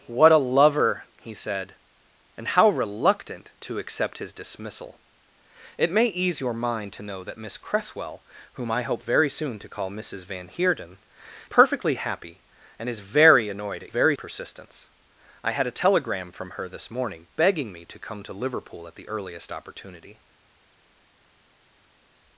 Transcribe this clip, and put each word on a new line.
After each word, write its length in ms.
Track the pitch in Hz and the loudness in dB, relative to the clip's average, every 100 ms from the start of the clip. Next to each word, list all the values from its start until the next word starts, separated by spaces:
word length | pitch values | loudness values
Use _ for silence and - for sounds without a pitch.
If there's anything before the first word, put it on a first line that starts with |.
| - | -6
"What 240 | 120 156 | 6 8
a 60 | 160 | 8
lover!" 680 | 127 131 151 147 117 98 - _ | 6 6 6 6 2 0 -10 _
he 140 | 120 | -14
said, 400 | 107 113 98 92 - _ _ _ _ _ | -8 -4 -4 -6 -14 _ _ _ _ _
"and 120 | - 113 | -10 0
how 220 | 180 214 | 6 6
reluctant 800 | 147 107 104 156 208 - 90 - _ | 4 -2 2 2 2 -6 -14 -14 _
to 180 | - 110 | -6 -6
accept 400 | 95 - 107 - | -6 -2 -4 -2
his 160 | 95 | -10
dismissal! 680 | - - - 110 - 71 - _ _ _ _ _ - - - | -8 -10 -8 -8 -8 -10 -16 _ _ _ _ _ -20 -18 -2
It 140 | 170 | 2
may 160 | 190 233 | 4 2
ease 320 | 180 180 160 | 2 -2 0
your 160 | 127 | -2
mind 360 | 113 120 113 101 | 0 -2 -2 -4
to 100 | - | -10
know 200 | 104 95 | -8 -8
that 140 | 92 107 | -8 -10
Miss 180 | 110 | -10
Cresswell, 680 | - - 214 - 101 82 85 _ - - | -10 -2 -2 -2 -8 -8 -10 _ -20 -18
whom 180 | - 117 | -8 -2
I 100 | 117 | -2
hope 220 | 123 120 | 0 -4
very 260 | - 131 151 | 2 2 2
soon 300 | - 151 107 | 0 -6 -6
to 100 | - | -10
call 220 | - 95 | -6 -6
Missus 320 | 104 - 98 | -6 -8 -10
van 240 | 90 92 90 | -8 -10 -10
Heerden, 560 | - 185 127 87 92 _ - - - | -2 0 0 -8 -16 _ -20 -20 -20
perfectly 500 | - - 269 269 170 | 0 6 6 4 0
happy, 480 | 127 120 98 82 85 _ _ - - | 0 -4 -6 -10 -18 _ _ -20 -8
and 120 | 120 | -6
is 100 | 110 | -6
very 480 | 98 131 160 135 107 | 0 6 8 8 4
annoyed 340 | 101 104 90 | -4 -6 -6
at 100 | 92 | -4
very 260 | 120 147 | 2 2
persistence. 760 | 143 87 - 90 - - - - _ _ _ - - | 2 -6 -10 -10 -12 -18 -20 -20 _ _ _ -20 -6
I 100 | 113 | -4
had 140 | 117 127 | 0 -2
a 140 | - | 2
telegram 520 | 185 190 120 98 90 | 4 4 0 -6 -6
from 200 | - 92 | -10 -10
her 160 | - 92 | -8 -10
this 220 | 90 - | -10 -8
morning, 380 | 120 120 82 82 - | -6 -6 -6 -12 0
begging 360 | 175 185 117 | 2 2 -6
me 140 | 87 85 | -10 -16
to 120 | - | -16
come 240 | - 104 | -10 -10
to 100 | 98 | -10
Liverpool 520 | 98 127 120 - 90 85 | -6 -4 -4 -8 -12 -12
at 100 | - | -14
the 120 | - | -8
earliest 420 | 107 95 85 - | -6 -6 -10 -10
opportunity." 680 | 80 - - 98 90 95 107 _ _ _ _ _ _ _ _ _ _ _ _ _ _ _ _ _ _ _ _ _ | -10 -10 -16 -14 -16 -18 -20 _ _ _ _ _ _ _ _ _ _ _ _ _ _ _ _ _ _ _ _ _